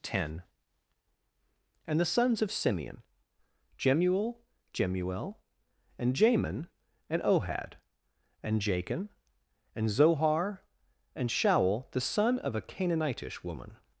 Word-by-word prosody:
Ten 80 +3 -3 1.4
And 155 0 0
the 175 -1 +2
sons 240 +2 +3
of 215 -2 +1
Simeon: 90 - -2 0.7
Jemuel 185 - +2 0.3
Jemuel, 90 0 -3 0.6
and 125 +1 +1
Jamin, 215 - +3 0.4
and - - -1
Ohad, - - 0 0.7
and 110 0 -1
Jachin, 100 - -2 0.7
and 110 0 0
Zohar, 160 - +3 0.5
and 120 - -2
Shaul 105 +2 +2
the 130 - -1
son 225 - +2
of 115 - -4
a 110 - -1
Canaanitish 160 - -3
woman. - - -9
155 Hz, 105 wpm, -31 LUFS, -, 1.4 s, sons